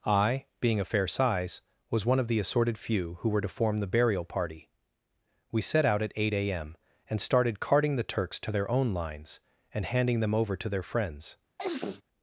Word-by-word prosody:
I, 105 +6 +3 0.2
being 115 -3 +2
of 95 - -2
fair 95 -1 +1
size, 90 -7 +2 0.3
was 115 -1 0
one 130 +1 +4
of 120 - -2
the 115 -2 +2
assorted 115 +2 +2
few 90 -6 -2
who 115 - 0
were 105 -1 +1
to 100 - -3
form 105 0 0
the 100 - -2
burial 105 -3 +2
party. 80 -4 -5 0.8
We 115 - +1
set 155 +7 +5
out 105 -5 +3
at 110 - -3
eight 105 0 0
A 100 -1 0
M, 80 -2 -7 0.3
and 110 -2 +1
started 120 -3 +4
carting 145 -1 +3
the 120 - +1
Turks - - -2
to - - -5
their 100 0 -1
own 125 -3 +2
lines 80 -3 -5 0.3
and 105 - -3
handing 125 -1 +1
them 110 -1 +1
over 110 -4 +1
to 110 - -4
their 95 -2 -2
friends. 85 -6 -4
105 Hz, 200 wpm, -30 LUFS, 95-120 Hz, 0.8 s, set